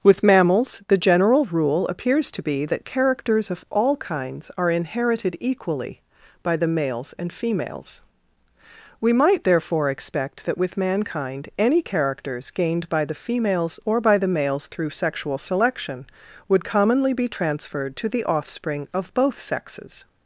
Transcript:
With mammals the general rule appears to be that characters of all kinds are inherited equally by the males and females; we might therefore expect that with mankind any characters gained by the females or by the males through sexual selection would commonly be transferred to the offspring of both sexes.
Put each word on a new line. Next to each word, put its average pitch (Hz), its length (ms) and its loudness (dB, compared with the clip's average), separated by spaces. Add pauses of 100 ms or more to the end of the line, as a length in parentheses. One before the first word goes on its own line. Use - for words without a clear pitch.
With 196 200 6
mammals 190 640 4
the 196 100 6
general 196 480 4
rule 165 420 0
appears 262 440 -2
to - 100 -8
be 143 240 -2
that - 200 -4
characters 254 640 0
of 180 180 -6
all 262 280 2
kinds 139 600 -6
are 175 140 2
inherited 208 680 -2
equally 160 640 -4 (400)
by 170 160 0
the 160 100 0
males 143 520 -2
and 175 120 -6
females; - 720 -4 (1000)
we 233 140 2
might 294 300 4
therefore 160 480 2
expect - 560 -6
that 170 100 -2
with 180 180 -2
mankind 180 760 -4 (100)
any 285 240 2
characters 135 680 -4
gained 170 400 -2
by 156 160 0
the 151 80 -8
females 196 720 -2
or 220 160 0
by 214 160 6
the 185 160 0
males 143 320 0
through 160 240 -6
sexual 151 480 -4
selection 185 720 -2 (400)
would 190 180 2
commonly 254 480 2
be 247 140 0
transferred 147 680 -4
to 226 120 -4
the 240 140 -2
offspring 147 720 -2
of 185 180 -4
both 262 260 0
sexes. - 680 -10 (200)